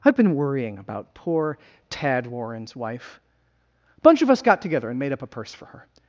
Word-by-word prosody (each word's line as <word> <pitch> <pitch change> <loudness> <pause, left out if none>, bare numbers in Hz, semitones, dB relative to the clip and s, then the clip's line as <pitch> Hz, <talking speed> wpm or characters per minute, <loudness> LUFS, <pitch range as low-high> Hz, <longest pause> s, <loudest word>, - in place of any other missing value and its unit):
I've 285 +1 +6
been 210 - +4
worrying 135 -7 -3
about 100 +1 -12
poor 155 -3 -3 0.3
Tad 130 -5 -2
Warren's 115 -1 -11
wife, 120 +1 -11 0.8
a - - -30
bunch 320 0 +8
of 295 - +3
us 260 -1 +5
got 215 -7 +4
together 160 - -3
and 125 - -6
made 140 0 -3
up 135 - -6
a - - -11
purse - - -13
for - - -20
her. - - -23
135 Hz, 205 wpm, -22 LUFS, 120-175 Hz, 0.8 s, bunch